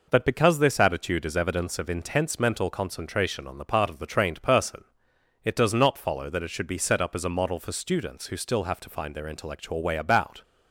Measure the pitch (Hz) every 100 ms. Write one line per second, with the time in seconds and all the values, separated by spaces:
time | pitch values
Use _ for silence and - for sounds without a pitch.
0 | _ 127 - - 160 151 147 - 98 85
1 | - 87 78 85 87 87 87 - 82 87
2 | - 143 160 - 120 107 92 - 95 -
3 | 82 107 92 - 67 67 73 110 98 80
4 | 80 - 95 80 - 127 - - _ _
5 | _ _ _ _ 113 - 113 113 135 -
6 | - 69 71 85 82 - 85 90 - 107
7 | 87 90 87 87 92 85 - - - 180
8 | 82 65 - - - 120 90 87 - -
9 | 76 73 78 78 78 73 - 82 82 80
10 | 76 113 - - _ _ _